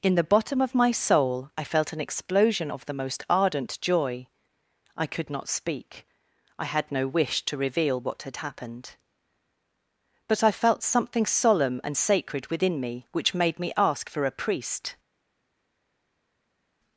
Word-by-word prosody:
In 190 -1 +4
the 170 - +4
bottom 215 - +3
of 260 0 0
my 245 -1 +5
soul 135 - +2
I 155 - -4
felt 155 +1 0
an 155 - -5
explosion 195 +1 +1
of 125 - -9
the 145 - -6
most 135 -1 -5
ardent 175 -8 +1
joy; 130 -8 0 0.7
I - - -1
could - - -6
not - - -6
speak; - - -5 0.5
I - - -4
had 155 0 -2
no 135 -2 -1
wish 145 0 0
to 145 - -3
reveal 135 0 0
what - - -6
had 135 - -10
happened. 125 -5 -9 1.4
But 220 - +2
I 220 -1 +7
felt 230 +1 +2
something 235 -2 +1
solemn 145 - +3
and 145 -2 -4
sacred 145 -4 +1
within 165 -2 0
me 120 -1 -7
which - - +1
made 170 -2 +1
me 175 -1 -4
ask 145 - +2
for 145 - -3
a 135 - +2
priest. - - -4
155 Hz, 155 wpm, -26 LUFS, 135-195 Hz, 1.4 s, I